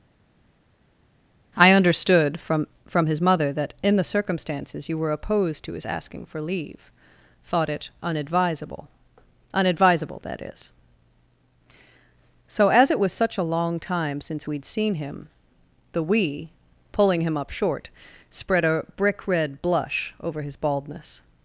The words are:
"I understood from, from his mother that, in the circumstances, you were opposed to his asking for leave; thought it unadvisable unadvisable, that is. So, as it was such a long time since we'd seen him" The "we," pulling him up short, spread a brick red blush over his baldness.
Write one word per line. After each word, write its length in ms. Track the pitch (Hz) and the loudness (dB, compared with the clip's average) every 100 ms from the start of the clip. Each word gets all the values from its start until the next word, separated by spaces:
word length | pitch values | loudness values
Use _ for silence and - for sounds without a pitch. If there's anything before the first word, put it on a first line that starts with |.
| _ _ _ _ _ _ _ _ _ _ _ _ _ _ _ - | _ _ _ _ _ _ _ _ _ _ _ _ _ _ _ 6
"I 160 | 180 | 8
understood 680 | 196 180 165 - 180 147 160 | 8 6 2 4 4 4 -2
from, 280 | - 156 - _ - | -2 -2 -2 _ -2
from 180 | 175 160 | 0 0
his 160 | 151 | 2
mother 300 | 180 185 143 | 2 2 2
that, 220 | 139 147 - | -2 -6 -2
in 120 | 202 202 | 2 2
the 80 | |
circumstances, 840 | 170 208 202 170 - 143 143 147 147 | 2 -2 -2 -6 -4 -8 -8 -10 -6
you 80 | 160 | -4
were 140 | 156 | -2
opposed 520 | 151 - 214 180 151 | -4 0 0 0 -2
to 100 | - | -8
his 120 | 87 | -8
asking 420 | - - - - - | -6 -6 -8 -12 -10
for 140 | 156 | -8
leave; 500 | 156 185 147 - - _ _ _ _ _ | -6 -6 -6 -14 -20 _ _ _ _ _
thought 240 | - 175 156 | -4 -2 -2
it 220 | 147 - _ | -4 -8 _
unadvisable 880 | 175 156 147 175 180 156 - - - _ _ _ _ _ _ | -4 -4 -2 0 0 -4 -10 -12 -16 _ _ _ _ _ _
unadvisable, 640 | 190 185 160 185 170 - - | 0 0 4 4 4 -2 -10
that 180 | - - | -10 -10
is. 300 | - - - _ _ _ _ _ _ _ _ _ _ - - _ _ _ _ _ _ | -10 -14 -18 _ _ _ _ _ _ _ _ _ _ -20 -20 _ _ _ _ _ _
So, 220 | - 202 | 2 4
as 200 | 185 269 | 6 4
it 80 | 320 | 4
was 140 | 190 | 0
such 240 | - 226 - | 0 -2 0
a 60 | |
long 360 | 165 165 170 170 | -2 0 0 -4
time 440 | - 180 156 143 | -4 -2 -2 -4
since 260 | - 156 - | -6 -6 -4
we'd 180 | 147 | -6
seen 300 | - - 214 | -4 -2 -2
him" 340 | 165 143 - - _ _ _ _ _ _ | -2 -6 -10 -16 _ _ _ _ _ _
The 120 | - | -4
"we," 480 | 156 226 165 143 160 _ _ _ _ | 2 2 2 -4 -12 _ _ _ _
pulling 300 | - 202 170 | 2 4 4
him 140 | 165 156 | 0 -2
up 140 | 135 | -6
short, 380 | - 190 139 - - - - _ | -2 -2 -2 -8 -20 -20 -20 _
spread 340 | - - 185 | -8 0 2
a 220 | 165 160 - | 2 0 -4
brick 320 | - 202 196 - | 0 0 0 -2
red 340 | 175 151 139 | 0 0 -2
blush 540 | 175 170 - - - - | 0 0 0 -6 -6 -8
over 220 | 170 151 | -8 -6
his 120 | 143 | -8
baldness. 680 | 139 151 143 143 151 - - _ _ | -4 -2 -2 -4 -12 -12 -14 _ _